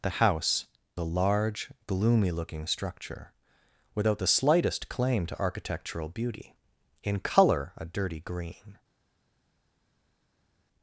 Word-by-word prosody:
The 100 +2 -3
house 95 -9 +4 0.3
a 85 -1 -3
large 105 +7 0
gloomy 105 0 +3
looking 80 -2 -6
structure, - - -5 0.6
without 105 0 +1
the 95 - -3
slightest 155 - +4
claim 125 -7 0
to - - -9
architectural 80 -1 -4
beauty, 115 +4 -6 0.5
in 100 -1 -2
colour - - +4
a 80 - -8
dirty 85 -2 -4
green. 90 +5 -9
100 Hz, 105 wpm, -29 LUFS, 85-110 Hz, 0.6 s, house